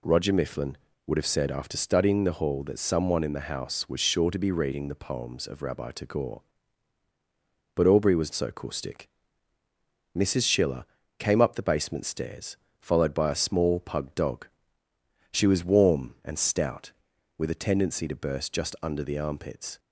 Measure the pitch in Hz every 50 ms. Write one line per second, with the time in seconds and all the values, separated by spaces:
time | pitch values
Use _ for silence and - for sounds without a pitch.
0 | _ - 80 87 85 101 98 90 76 - - 73 71 69 67 _ _ _ _ _
1 | _ - 76 - - - - 80 71 69 67 69 69 - - - - - - 90
2 | 92 101 101 101 101 90 80 - 80 76 69 69 69 71 - - - - 92 85
3 | 92 90 87 82 80 76 73 69 69 80 76 67 65 - - - - - 65 65
4 | - - - 90 82 87 87 92 95 98 90 82 76 69 67 71 71 71 71 _
5 | - - 67 62 60 60 62 64 - - - 69 73 65 64 - 58 60 60 -
6 | - - - 76 67 62 53 53 _ _ _ _ _ _ _ _ _ _ _ _
7 | _ _ _ _ _ _ _ _ _ _ _ _ _ _ _ - 87 92 98 104
8 | 104 101 90 82 78 76 - - - 60 - - - 60 - - - - - -
9 | - _ _ _ _ _ _ _ _ _ _ _ _ _ _ _ _ _ _ _
10 | _ _ _ 87 101 - - 127 117 - - - 90 71 64 64 - _ _ _
11 | _ _ _ _ - 107 104 113 120 113 - - 104 - 78 76 - - 82 71
12 | - - - - 64 60 - - - - - _ _ _ _ _ _ - 87 85
13 | 82 78 73 80 78 76 71 - - - 98 87 87 87 87 85 - - - 78
14 | 67 67 _ - 82 69 60 - - - _ _ _ _ _ _ _ _ _ _
15 | _ _ _ _ _ _ - - 107 98 98 87 87 90 98 104 101 92 80 69
16 | 65 58 - _ _ 69 76 - - - - - 78 67 62 - - - _ _
17 | _ _ _ _ _ _ _ - 80 78 80 _ - 107 98 98 98 82 - -
18 | 80 73 71 - - 71 67 67 - - - 85 78 - - - - 80 76 73
19 | 73 69 73 73 76 76 73 71 - 71 - - - - - - _ _